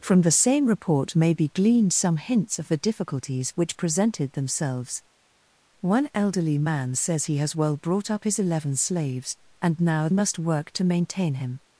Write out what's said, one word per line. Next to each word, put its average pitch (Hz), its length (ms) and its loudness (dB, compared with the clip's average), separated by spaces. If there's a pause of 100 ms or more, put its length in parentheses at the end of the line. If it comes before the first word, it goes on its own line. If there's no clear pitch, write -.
From 185 220 4
the 165 80 6
same 277 340 4
report 175 500 0
may 165 180 4
be 156 160 0
gleaned 214 440 4
some 170 240 0
hints 196 420 -2
of 156 80 -8
the 165 100 2
difficulties 139 720 -4
which - 260 -2
presented 175 560 0
themselves. 131 720 -4 (760)
One 233 340 0
elderly 180 440 0
man 143 380 -2
says 160 300 -2
he 151 120 -2
has 147 180 -2
well 151 220 0
brought 190 340 -4
up 208 120 -4
his 214 160 -2
eleven 160 360 0
slaves, 135 600 -4 (240)
and 165 180 0
"now 160 320 2
must 196 280 0
work 160 340 -2
to 185 120 -2
maintain 175 500 0
him." 127 260 -8 (180)